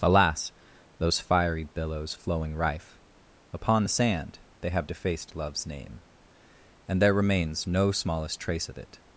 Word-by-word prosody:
Alas! 90 -3 +5 0.5
those 85 +1 +3
fiery 85 -3 +2
billows 80 0 -5
flowing 80 -2 -4
rife 80 0 -3 0.5
Upon 110 -1 +2
the 100 - +1
sand, 110 - +1 0.2
they - - -3
have - - -1
defaced 80 -5 -5
love's 75 -2 -4
name, 70 -4 -12 0.9
And 95 +1 0
there 100 0 +8
remains 90 -6 +2
no 95 +2 +3
smallest 80 -5 -2
trace 85 -1 -3
of - - -15
it. - - -15
85 Hz, 145 wpm, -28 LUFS, 80-95 Hz, 0.9 s, there